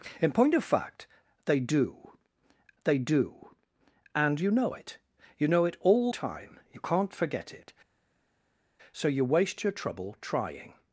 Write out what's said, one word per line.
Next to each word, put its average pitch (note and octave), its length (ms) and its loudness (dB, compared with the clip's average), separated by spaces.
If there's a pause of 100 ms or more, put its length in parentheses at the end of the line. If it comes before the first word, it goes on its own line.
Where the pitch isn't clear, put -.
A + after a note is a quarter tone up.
(180)
In D#3 120 2
point D4 240 4
of C#4 80 0
fact, - 420 -4 (400)
they D3 140 2
do B2+ 580 -2 (680)
they D3 140 2
do, B2+ 580 -2 (600)
and D3 240 0
you F#3+ 100 0
know A#3 240 0
it. - 240 -16 (400)
You D3 100 2
know E3+ 180 4
it E3+ 160 -4
all A#3+ 300 4
time: - 500 -8 (140)
you A#2+ 80 -18
can't F#3 340 -2
forget C3+ 400 -4
it, - 180 -20 (1200)
so - 160 -4
you C3+ 180 2
waste E3 380 0
your G3+ 100 0
trouble F#2+ 480 -8
trying. F2+ 540 -6 (180)